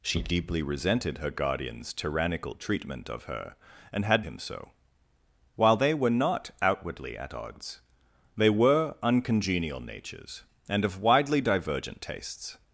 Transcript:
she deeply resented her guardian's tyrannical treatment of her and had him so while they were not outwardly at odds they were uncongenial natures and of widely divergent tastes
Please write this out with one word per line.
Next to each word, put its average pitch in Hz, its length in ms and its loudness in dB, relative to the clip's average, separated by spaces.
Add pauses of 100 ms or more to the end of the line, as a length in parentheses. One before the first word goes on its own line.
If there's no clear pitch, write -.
she - 200 -2
deeply 85 400 -2
resented 73 580 -2
her 73 120 -4
guardian's 64 600 -4
tyrannical 78 600 -2
treatment 69 540 -6
of - 160 -10
her 50 300 -10 (380)
and 101 120 -2
had 107 200 4
him 69 160 -12
so - 320 -12 (840)
while 110 220 6
they 139 160 2
were 131 160 2
not 131 520 0
outwardly 67 560 -2
at 67 160 -10
odds 57 460 -12 (560)
they 110 140 8
were 135 520 4
uncongenial 95 760 2
natures - 640 -14 (240)
and 101 160 2
of 95 160 -2
widely 139 400 4
divergent 92 640 -2
tastes - 560 -12 (160)